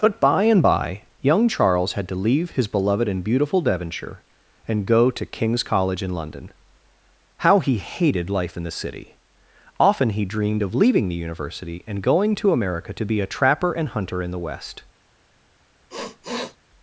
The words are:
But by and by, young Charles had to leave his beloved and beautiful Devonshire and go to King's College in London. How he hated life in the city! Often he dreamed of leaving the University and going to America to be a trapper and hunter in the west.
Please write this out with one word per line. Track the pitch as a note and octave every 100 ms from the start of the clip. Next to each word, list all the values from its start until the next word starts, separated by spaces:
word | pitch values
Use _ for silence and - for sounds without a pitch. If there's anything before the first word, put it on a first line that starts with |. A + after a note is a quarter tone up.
But | A3 -
by | C3+ D#3+
and | A3 G#3
by, | G#2+ E2+ - F#2+ _ _
young | C3+ F3+ A#3
Charles | - G#2 F2+ F2+
had | - F2+
to |
leave | F#2 G#2 C#3+ F3
his | - G#2+
beloved | G#2 G2 G2+ A2+
and | F#2+
beautiful | F#2+ B2+ C#3+ F#3+
Devonshire | C#3 F2+ E2+ - - - _ _ _ _
and | - G#2+
go | G2+ A2+ B2+
to | -
King's | - - A2+ A#2
College | - G2+ F#2+ F#2
in | F#2+
London. | F2 D#2 D2 D2 - _ _ _ _ _ _ _ _
How | E3+ F#3+
he | C#3 A2+
hated | - - E3+ F2+ F2
life | G2 F2+
in | -
the | E2+
city! | - D2 G1+ G#1 _ _ _ _ _ - _
Often | F3 G#3 A#2+
he | G#2
dreamed | G2 G#2+ G#2 G#2+
of | G2+
leaving | A#2 A3+ G#3+ F#2+
the |
University | F2 E2 D#2+ C#2+ - E2+ E2+ -
and | G2+
going | F#2+ E3 G#3
to | G#3+ G#3
America | D3 G2 E2+ -
to | - G#2
be | G#2+
a | G2
trapper | - C3 D3+ F3+
and | - D3+
hunter | A2 F#2 F#2
in | F2
the | F2+
west. | E2 C#2 - - - _ _ _ _ _ _ _ _ _ _ - - - - A#3+ A3+ _ _ _